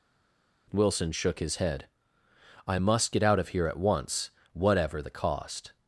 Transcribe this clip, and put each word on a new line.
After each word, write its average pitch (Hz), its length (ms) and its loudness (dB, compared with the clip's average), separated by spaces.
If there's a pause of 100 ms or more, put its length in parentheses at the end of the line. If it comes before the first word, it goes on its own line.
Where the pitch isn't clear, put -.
(720)
Wilson 95 400 2
shook - 280 -2
his 80 180 -4
head. 78 300 -2 (800)
"I 92 120 0
must 107 360 2
get 107 100 2
out 104 160 6
of 90 100 -2
here 87 200 0
at - 100 -4
once, 90 520 -2 (240)
whatever 82 480 2
the 73 80 -10
cost." - 640 -6 (140)